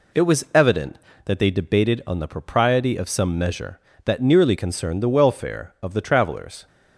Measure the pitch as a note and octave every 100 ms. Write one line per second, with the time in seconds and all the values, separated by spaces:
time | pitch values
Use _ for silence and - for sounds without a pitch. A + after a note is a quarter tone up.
0 | _ - F3 D#3 - D3+ C3+ F2 C#2 -
1 | _ _ - G2 G2 F#2+ E2 G#2 A2 A#2
2 | - F2+ D#2 - - A#2+ A#2+ B2+ B2+ -
3 | - - F#2 E2+ F2 - G1+ F2+ _ _
4 | - G2+ B2+ F3 D#3 G2 F2+ F2 E2 F2+
5 | A#2+ C3+ C#3+ - C2 G#1+ - _ F#2 G#2
6 | - C3+ F#2 A1 G1+ - - _ _